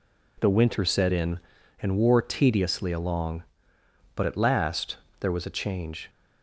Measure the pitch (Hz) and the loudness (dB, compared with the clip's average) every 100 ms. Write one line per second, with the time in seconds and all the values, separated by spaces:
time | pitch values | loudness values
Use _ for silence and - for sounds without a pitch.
0 | _ _ _ - 107 98 117 - 92 - | _ _ _ 0 2 4 4 2 -2 0
1 | 92 90 85 85 - _ _ _ 101 95 | 2 0 -2 -4 -10 _ _ _ -2 2
2 | 117 123 - - 135 110 90 - 92 85 | 4 4 2 2 2 2 -2 -2 -4 -2
3 | 87 85 80 82 - _ _ _ _ _ | -2 -2 -2 -6 -10 _ _ _ _ _
4 | _ - 85 - 117 127 78 90 - - | _ -4 -4 0 0 2 0 -4 -10 -14
5 | _ _ 98 87 90 - 104 92 82 76 | _ _ -2 -2 -4 -6 -6 -4 -6 -10
6 | - _ _ _ | -16 _ _ _